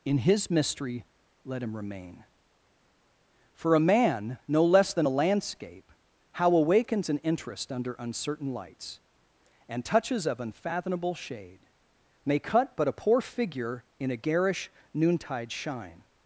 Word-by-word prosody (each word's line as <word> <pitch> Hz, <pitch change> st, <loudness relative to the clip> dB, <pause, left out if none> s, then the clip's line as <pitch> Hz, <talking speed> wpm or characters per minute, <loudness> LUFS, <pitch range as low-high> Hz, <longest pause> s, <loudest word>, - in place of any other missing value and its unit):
In 140 Hz, +1 st, +1 dB
his 200 Hz, -, +3 dB
mystery 140 Hz, -, -1 dB, 0.4 s
let 130 Hz, -1 st, -6 dB
him 110 Hz, -3 st, -6 dB
remain; 100 Hz, -4 st, -11 dB, 1.3 s
for 165 Hz, 0 st, +1 dB
a 160 Hz, -, +8 dB
man, 155 Hz, -, +3 dB
no 155 Hz, +2 st, +4 dB
less 190 Hz, +3 st, +6 dB
than 165 Hz, -3 st, +1 dB
a -, -, +4 dB
landscape, 180 Hz, +9 st, -1 dB, 0.4 s
how 175 Hz, 0 st, +4 dB
awakens 195 Hz, +4 st, +3 dB
an 145 Hz, -, 0 dB
interest 160 Hz, -3 st, -4 dB
under 125 Hz, -1 st, -5 dB
uncertain 135 Hz, +4 st, -5 dB
lights 120 Hz, -, -11 dB, 0.7 s
and 120 Hz, +1 st, -6 dB
touches 225 Hz, -2 st, +1 dB
of -, -, -1 dB
unfathomable 175 Hz, -, -4 dB
shade, 95 Hz, -, -13 dB, 0.6 s
may 145 Hz, +1 st, +2 dB
cut 240 Hz, -, +1 dB
but 150 Hz, -3 st, 0 dB
a 135 Hz, -, +1 dB
poor 235 Hz, +5 st, +3 dB
figure 130 Hz, -, -5 dB
in 135 Hz, -2 st, -3 dB
a 125 Hz, -, -3 dB
garish 170 Hz, +9 st, 0 dB, 0.2 s
noontide 150 Hz, -7 st, 0 dB
shine. -, -, -8 dB
155 Hz, 135 wpm, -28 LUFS, 125-180 Hz, 1.3 s, a